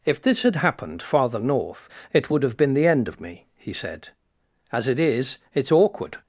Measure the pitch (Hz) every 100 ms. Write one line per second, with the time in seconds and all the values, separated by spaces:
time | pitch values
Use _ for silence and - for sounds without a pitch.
0 | - - 254 254 247 165 170 - 80 82
1 | - 147 123 117 120 135 85 - - -
2 | - 156 - 147 131 113 143 135 165 147
3 | 110 - 87 87 _ _ - 92 90 80
4 | - _ _ _ _ _ _ 117 120 127
5 | 160 120 139 - _ - 127 156 202 -
6 | 80 -